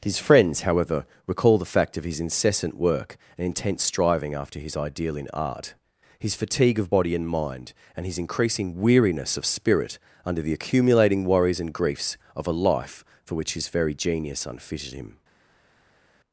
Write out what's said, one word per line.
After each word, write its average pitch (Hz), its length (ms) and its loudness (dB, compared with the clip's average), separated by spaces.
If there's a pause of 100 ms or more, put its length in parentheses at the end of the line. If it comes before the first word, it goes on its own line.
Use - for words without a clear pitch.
His 101 160 -4
friends, 98 440 6
however, 85 440 0 (220)
recall 110 320 4
the 87 60 -4
fact - 300 0
of 78 100 -6
his 80 140 -4
incessant - 560 -2
work, 80 420 -2 (200)
and 87 80 -4
intense 90 380 -2
striving 82 500 0
after 71 260 -8
his 73 160 -10
ideal 76 400 -4
in 71 160 -8
art; - 440 -6 (420)
his 104 160 -4
fatigue 120 460 2
of 92 120 -2
body 87 280 2
and 85 100 -2
mind, 71 460 -4 (240)
and 87 100 -8
his 85 100 -6
increasing 90 600 -4
weariness 104 580 4
of - 80 -8
spirit - 540 0 (260)
under 85 160 -2
the 78 120 -2
accumulating 110 720 4
worries 90 340 4
and 82 160 -6
griefs 76 420 -2 (200)
of 78 100 -6
a 85 60 -2
life 80 520 -2 (200)
for 90 100 -8
which 80 200 -4
his 78 120 -6
very 80 260 -2
genius 78 540 -4
unfitted 69 460 -12
him. 55 260 -14 (1160)